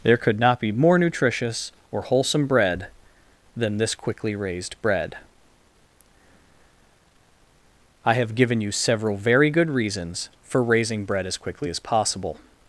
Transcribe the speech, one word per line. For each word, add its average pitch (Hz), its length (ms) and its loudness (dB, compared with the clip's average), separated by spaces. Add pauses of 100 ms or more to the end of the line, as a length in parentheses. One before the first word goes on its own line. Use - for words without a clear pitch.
There 117 140 6
could 110 220 0
not 123 200 4
be 107 120 -2
more 160 260 4
nutritious 131 720 -2 (200)
or 107 100 -4
wholesome 135 460 0
bread 98 400 2 (680)
than 110 220 -2
this 110 160 0
quickly 110 420 -6
raised 92 460 -6
bread. 92 340 -2 (3000)
I 117 100 4
have 117 180 -2
given 120 280 2
you 101 100 -2
several 107 460 0
very 123 340 4
good 165 180 2
reasons 101 600 -4 (180)
for 127 160 0
raising 113 400 2
bread 95 220 -2
as 92 100 -6
quickly - 340 -8
as 82 100 -8
possible. 98 580 -2 (300)